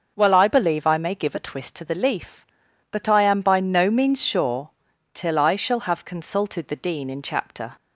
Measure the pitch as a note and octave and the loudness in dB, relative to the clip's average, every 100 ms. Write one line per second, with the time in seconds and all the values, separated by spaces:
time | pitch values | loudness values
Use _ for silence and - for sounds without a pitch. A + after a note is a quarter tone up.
0 | _ - G3+ F#3 G#3 C4+ F3+ D#3 D#3 D#3+ | _ 0 4 6 6 4 2 2 2 0
1 | E3 G3 D3 - - C#3 - - D#3 E3 | -2 -4 -4 -4 -8 -10 -10 -14 -8 -2
2 | B3+ F#3+ - - _ _ _ _ _ G#3 | -2 -2 -8 -20 _ _ _ _ _ -6
3 | - G#3 G3+ G3+ G3 F#3+ F#3+ F#3 F#3+ A3+ | 2 4 4 2 2 2 2 2 2 2
4 | C4+ C#4 - F#3+ C3+ B2 D3 _ _ _ | 2 0 -2 0 -2 -4 -8 _ _ _
5 | _ - E3+ D#3+ D3 G3 - A#3+ G3 E3+ | _ -6 -2 2 2 0 -2 -2 -2 -4
6 | - F3 - G3+ G#3 - D3+ C#3 F3+ D#3 | -4 -10 -4 -4 -2 -6 -6 -6 -4 -4
7 | C3 C3+ C#3 D3+ - - A#2 - _ | -6 -8 -4 -6 -6 -12 -12 -12 _